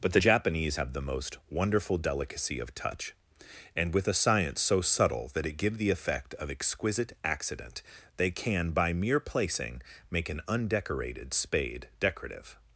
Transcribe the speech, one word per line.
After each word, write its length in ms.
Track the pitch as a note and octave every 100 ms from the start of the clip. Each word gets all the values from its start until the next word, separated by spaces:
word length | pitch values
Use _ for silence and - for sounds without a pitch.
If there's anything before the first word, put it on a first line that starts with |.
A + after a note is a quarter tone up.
But 120 | G2
the 80 | F#2+
Japanese 580 | F#2+ A2 F#2 E2 D#2
have 180 | D2 C2+
the 80 | C#2
most 380 | C2+ C2 - - _
wonderful 460 | D2+ G2 G#2 - F2+
delicacy 640 | D#2+ C#2 C#2 - - B1+
of 160 | A#1
touch, 400 | - - - - - _ _ - - -
and 200 | - E2+
with 120 | F#2+ F#2+
a 60 |
science 480 | F#2+ A#2+ G#2+ D#2 -
so 220 | - F#2+
subtle 480 | F2+ - F#2+ A#1+ A1+
that 140 | D#2+ D#2+
it 100 | D2+
give 220 | G#2 A2
the 100 | G#2
effect 460 | F2+ - C2+ -
of 160 | - D2
exquisite 680 | C#2+ - - A2 G#2 A#2+ -
accident, 560 | D#2 D2 - - A#1 - - - - -
they 140 | F#2
can 420 | F2+ A#2+ F#2+ E2
by 200 | E2 E2+
mere 260 | E2+ G#2 D3
placing 640 | - C3 F#2+ - A#1 B1+ - - -
make 180 | F2 D#2+
an 140 | D2+ -
undecorated 880 | A#2 A2+ G#2 - C#2 B1 A1+ A#1
spade 560 | - - D#2+ B1+ B1 - -
decorative. 600 | F#2+ - - - - - _